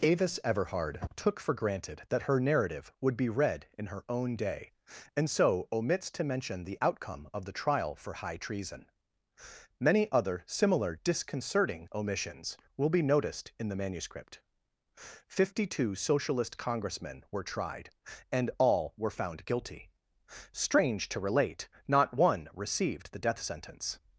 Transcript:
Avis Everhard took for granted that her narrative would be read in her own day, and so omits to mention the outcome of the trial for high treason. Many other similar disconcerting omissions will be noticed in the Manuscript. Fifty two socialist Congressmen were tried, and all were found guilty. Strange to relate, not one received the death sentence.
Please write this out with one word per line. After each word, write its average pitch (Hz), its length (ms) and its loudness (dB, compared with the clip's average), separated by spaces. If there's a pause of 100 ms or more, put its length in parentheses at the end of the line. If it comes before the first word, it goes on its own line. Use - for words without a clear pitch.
Avis 175 400 4
Everhard 90 720 0
took - 240 0
for - 140 0
granted 98 560 -2
that 127 140 0
her 139 160 4
narrative 117 520 0 (100)
would 131 140 2
be 120 140 0
read 107 380 0 (100)
in 107 80 -4
her 98 240 -8
own 123 260 -2
day, 98 380 -4 (420)
and 151 160 2
so 104 440 4
omits 127 380 0
to 170 120 -4
mention 127 400 -2
the 95 160 -8
outcome 82 540 -2
of 101 100 -6
the 95 80 -8
trial 101 440 0
for - 180 -10
high 87 240 -6
treason. - 520 -8 (880)
Many 185 320 4
other 95 360 2
similar 120 580 2
disconcerting 135 920 0
omissions 98 600 -4 (220)
will 143 100 2
be 170 140 4
noticed 139 580 2
in 113 80 -2
the 101 80 -2
Manuscript. 95 640 -6 (560)
Fifty - 720 -2
two 113 300 0
socialist 139 600 0
Congressmen 92 720 -4
were 98 140 -4
tried, - 460 -6 (420)
and 123 260 2
all 98 380 4
were 107 160 0
found 85 320 -4
guilty. - 460 -4 (640)
Strange 135 560 2
to 107 100 -4
relate, 98 480 0 (180)
not 139 280 4
one 123 400 2
received 101 580 -2
the - 80 -10
death 113 220 0
sentence. - 580 -8 (200)